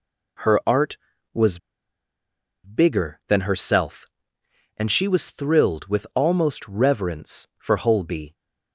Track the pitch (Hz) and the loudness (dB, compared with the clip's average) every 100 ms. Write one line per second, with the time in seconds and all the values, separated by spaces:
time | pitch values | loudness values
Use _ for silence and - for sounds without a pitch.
0 | _ _ _ - 110 107 - 127 147 - | _ _ _ -6 0 2 2 0 -2 -6
1 | _ _ _ 110 110 87 _ _ _ _ | _ _ _ 0 0 0 _ _ _ _
2 | _ _ _ _ _ _ 98 113 165 110 | _ _ _ _ _ _ -8 0 2 2
3 | 80 - _ 101 95 98 - 101 78 - | -4 -8 _ 0 0 -4 2 0 0 -10
4 | - _ _ _ _ _ _ - 110 - | -20 _ _ _ _ _ _ -6 -2 0
5 | 196 185 - - 143 160 113 78 95 101 | 0 0 -2 -6 2 4 4 0 -2 -4
6 | - - 151 180 156 - - 98 135 120 | -2 0 0 2 -2 -4 -10 0 0 2
7 | 90 78 - - - _ - 104 117 110 | -4 -6 -8 -10 -10 _ -2 0 2 0
8 | 82 82 76 _ _ _ _ | -2 -8 -8 _ _ _ _